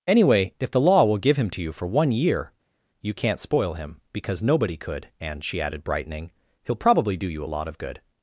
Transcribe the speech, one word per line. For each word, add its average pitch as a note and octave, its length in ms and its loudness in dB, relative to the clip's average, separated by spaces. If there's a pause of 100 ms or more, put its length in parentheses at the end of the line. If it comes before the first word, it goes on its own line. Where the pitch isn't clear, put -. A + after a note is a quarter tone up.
Anyway, D3 520 4
if B2+ 120 -4
the C3 100 2
law F3 220 6
will G#2+ 140 4
give C3+ 200 2
him A#2 140 0
to - 100 -8
you D#2+ 100 -6
for F2+ 160 -8
one C3+ 240 0
year, A#2 400 -2 (500)
you G#2 120 -4
can't G#2 260 -2
spoil G2+ 340 0
him, D2+ 260 -10 (120)
because G2 300 -6
nobody A2+ 340 0
could, D2 320 -10 (120)
and," D2+ 240 -8
she F2 180 -6
added, D2+ 220 -6
brightening, D#2 480 -6 (320)
"he'll - 120 -4
probably C#3 400 2
do F2+ 140 -4
you D2+ 140 -6
a - 20 -6
lot D#2 220 -6
of D#2 100 -10
good. C2 220 -10 (220)